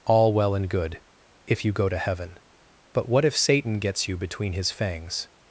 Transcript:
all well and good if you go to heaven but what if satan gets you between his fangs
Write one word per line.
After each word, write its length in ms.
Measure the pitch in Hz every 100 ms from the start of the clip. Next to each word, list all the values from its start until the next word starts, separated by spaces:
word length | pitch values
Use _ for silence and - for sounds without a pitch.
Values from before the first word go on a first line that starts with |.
all 300 | - 113 113
well 220 | 107 101
and 120 | 98 95
good 360 | 95 82 82 _ _ _ _
if 180 | - 117
you 80 | 110
go 160 | 101 98
to 100 | 107
heaven 420 | - 87 90 90 _ _ _ _ _
but 140 | - 117
what 180 | 123
if 120 | 151 -
satan 400 | - 143 120 107
gets 300 | 101 98 -
you 100 | 90
between 360 | 92 - 101
his 180 | 90 90
fangs 580 | - 101 82 82 - - _ _